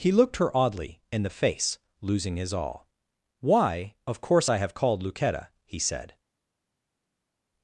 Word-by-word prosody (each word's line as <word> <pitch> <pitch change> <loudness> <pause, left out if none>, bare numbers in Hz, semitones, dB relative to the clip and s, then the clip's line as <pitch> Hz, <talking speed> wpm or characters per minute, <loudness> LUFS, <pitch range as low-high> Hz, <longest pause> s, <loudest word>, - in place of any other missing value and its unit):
He 180 - +4
looked 245 +5 +5
her 175 -8 +1
oddly 95 -10 0
in 110 -2 -1
the - - -1
face, 90 - 0 0.2
losing 100 -3 -2
his 90 0 -4
all. - - -6 0.5
"Why, 90 +5 +2
of 120 - -6
course 170 -4 +4
I 120 -4 +3
have 100 0 -3
called, 110 -7 0
Lucetta," 95 0 -2 0.2
he - - -10
said. - - -2
105 Hz, 150 wpm, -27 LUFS, 95-130 Hz, 0.5 s, looked